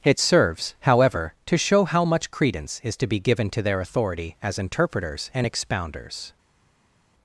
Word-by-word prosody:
It - - +4
serves, 80 - +3
however, 120 -10 +3
to 175 - +2
show 200 +5 +4
how 170 0 +2
much 165 -1 0
credence 110 - -2
is - - -5
to - - -1
be 110 - -1
given 115 0 0
to 115 +3 -3
their 100 -3 -1
authority 90 -4 -4
as 100 -3 -4
interpreters 95 - -3
and 125 -2 -2
expounders. 115 - -5
105 Hz, 155 wpm, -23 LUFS, 90-130 Hz, -, It